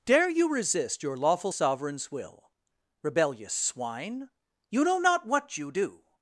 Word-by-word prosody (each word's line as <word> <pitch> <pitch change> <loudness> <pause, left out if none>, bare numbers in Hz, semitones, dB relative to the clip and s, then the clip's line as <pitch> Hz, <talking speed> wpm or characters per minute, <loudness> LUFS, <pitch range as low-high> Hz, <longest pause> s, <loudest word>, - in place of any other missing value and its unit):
Dare 295 +9 +6
you 335 0 +3
resist 235 - 0
your 140 -2 -3
lawful 175 +8 +1
Sovereign's 140 -3 -2
will? - - -12 0.5
Rebellious 145 - 0
Swine! 200 - -3 0.4
you 265 +7 +3
know 365 +2 +3
not 355 -1 +4
what 285 - 0
you 145 -1 -8
do! 195 +2 -3
195 Hz, 145 wpm, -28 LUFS, -, 0.5 s, Dare